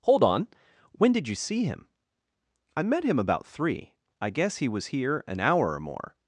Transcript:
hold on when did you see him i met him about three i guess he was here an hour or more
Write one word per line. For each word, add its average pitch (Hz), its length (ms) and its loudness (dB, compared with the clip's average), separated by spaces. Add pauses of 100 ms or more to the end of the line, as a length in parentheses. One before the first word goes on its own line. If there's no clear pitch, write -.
hold 247 180 6
on 107 240 4 (460)
when 247 180 4
did 214 160 0
you 113 80 -2
see 220 300 -4
him - 220 -6 (880)
i 156 60 -2
met 285 200 0
him 202 160 2
about 90 280 0
three - 480 -6 (260)
i 104 100 -4
guess 170 280 -2
he 139 100 0
was 107 180 -4
here 139 400 -4
an 92 140 -6
hour 123 320 2
or 73 80 -6
more 71 340 -10 (120)